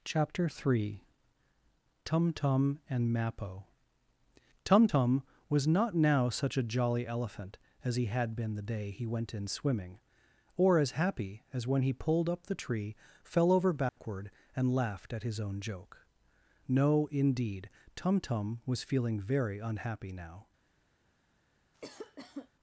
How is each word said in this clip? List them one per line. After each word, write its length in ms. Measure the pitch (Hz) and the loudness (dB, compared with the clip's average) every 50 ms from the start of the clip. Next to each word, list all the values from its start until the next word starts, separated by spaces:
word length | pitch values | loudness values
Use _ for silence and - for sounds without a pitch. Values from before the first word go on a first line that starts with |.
| _ | _
CHAPTER 460 | - - 156 151 - - - 175 160 | -2 0 0 0 0 0 -2 -2 -2
three 540 | - - - 139 127 110 104 104 104 95 - _ _ _ _ _ _ _ _ _ _ _ _ _ _ _ _ _ _ _ _ | -2 -2 0 2 2 2 0 -2 -6 -10 -16 _ _ _ _ _ _ _ _ _ _ _ _ _ _ _ _ _ _ _ _
TUM 280 | - 156 165 170 170 151 | -2 0 2 2 2 0
TUM 460 | - - 139 131 135 139 139 143 151 _ - | 0 0 2 2 4 2 2 0 -4 _ -4
AND 240 | 135 123 120 117 117 | -2 0 0 2 2
MAPPO 520 | 117 113 113 - - 104 95 92 95 98 _ _ _ _ _ _ _ _ _ _ _ _ _ _ - _ _ _ _ _ | 0 -2 -2 -4 -6 -10 -10 -10 -14 -16 _ _ _ _ _ _ _ _ _ _ _ _ _ _ -20 _ _ _ _ _
Tum 220 | - 190 214 233 | 6 8 8 8
Tum 380 | 202 - 139 123 120 127 139 - _ _ _ _ _ | 8 6 4 4 4 2 2 0 _ _ _ _ _
was 180 | 147 147 131 | 0 2 4
not 260 | 151 160 185 226 220 170 | 4 4 4 2 2 2
now 360 | 170 151 151 147 135 123 123 | 4 4 4 4 4 2 0
such 280 | - - - 131 - | 0 0 -2 0 0
a 60 | 135 120 | -2 -2
jolly 420 | 113 113 127 123 120 120 120 120 | 0 0 0 0 2 0 -2 -2
elephant 520 | - 117 120 120 107 - - 98 95 - - _ _ _ _ - | -4 -4 -4 -6 -6 -8 -12 -12 -12 -14 -20 _ _ _ _ -4
as 140 | 127 117 | -2 -2
he 80 | 123 123 | 0 -2
had 280 | 98 113 127 120 113 113 | 0 0 -2 -2 -2 -2
been 220 | 117 113 110 107 | -4 -4 -4 -4
the 60 | 104 | -4
day 300 | 101 104 117 107 104 104 | -4 -4 -4 -4 -6 -8
he 140 | 98 - 120 | -6 -6 -6
went 300 | 110 117 117 113 - - | -4 -2 -4 -4 -4 -6
in 100 | 104 101 95 | -6 -6 -6
swimming, 500 | - - - 143 131 104 90 90 92 - _ _ _ _ _ _ _ _ _ _ _ | -8 -2 0 0 0 0 -4 -10 -16 -20 _ _ _ _ _ _ _ _ _ _ _
or 240 | - 185 190 180 160 | 2 4 4 6 4
as 120 | 147 123 | 4 2
happy 520 | - 139 165 196 - - 104 95 98 110 _ _ | 0 -2 -2 -2 -2 -4 -8 -8 -10 -14 _ _
as 160 | - 127 113 | -8 -6 -2
when 140 | 123 139 139 | 0 0 2
he 100 | 127 135 | 2 0
pulled 380 | 123 _ - 156 160 170 165 170 | -2 _ 0 0 0 2 0 -2
up 160 | 175 - _ | -4 -6 _
the 100 | - 196 | -8 -8
tree, 400 | - - - 120 110 104 104 107 _ - - - - _ | -8 -4 -4 -4 -4 -4 -8 -10 _ -20 -20 -20 -20 _
fell 260 | - - 170 170 175 | 0 2 4 6 6
over 220 | 185 185 175 190 165 | 6 4 4 2 0
backward, 580 | 135 143 123 _ _ - 117 101 95 98 104 - _ _ _ _ | 2 -2 -2 _ _ -10 -8 -8 -8 -8 -12 -14 _ _ _ _
and 180 | 135 127 127 127 | 0 2 2 2
laughed 400 | 131 123 110 98 - - - 120 | 2 0 -2 -4 -8 -10 -8 -8
at 100 | 110 - | -4 -4
his 140 | 120 107 | -4 -4
own 220 | 107 107 101 98 98 | -4 -4 -4 -4 -6
joke. 480 | 98 113 101 90 - _ - - _ _ _ _ _ _ _ _ _ _ _ _ _ - | -6 -6 -8 -8 -12 _ -20 -20 _ _ _ _ _ _ _ _ _ _ _ _ _ 0
No, 380 | 127 135 139 147 151 151 151 | 2 4 4 4 4 2 2
indeed! 640 | 139 147 139 139 139 127 117 123 107 98 95 95 - _ - - - _ | 0 0 2 2 2 2 2 -2 -4 -4 -8 -10 -16 _ -20 -20 -20 _
Tum 260 | - - 180 196 190 | -4 0 0 0 0
Tum 400 | - - 123 107 101 104 117 120 _ | 0 0 -2 -2 -2 -2 -6 -6 _
was 180 | 127 127 - - | -4 -4 -4 -2
feeling 340 | - 139 131 120 117 113 104 | -2 -2 0 0 0 -2 -2
very 420 | 95 101 131 139 123 104 101 101 | -2 -2 0 0 0 -2 -4 -6
unhappy 520 | 110 117 113 101 - 120 110 - - 95 | -6 -6 -6 -6 -6 -8 -8 -8 -10 -12
now. 340 | 92 92 85 82 85 92 - _ _ _ _ _ _ _ _ _ _ _ _ _ _ _ _ _ _ _ _ _ _ _ _ _ _ _ - - - - 453 - _ 294 247 - - 285 254 _ _ _ | -12 -12 -12 -14 -16 -18 -20 _ _ _ _ _ _ _ _ _ _ _ _ _ _ _ _ _ _ _ _ _ _ _ _ _ _ _ -18 -18 -14 -16 -16 -16 _ -20 -20 -14 -14 -14 -14 _ _ _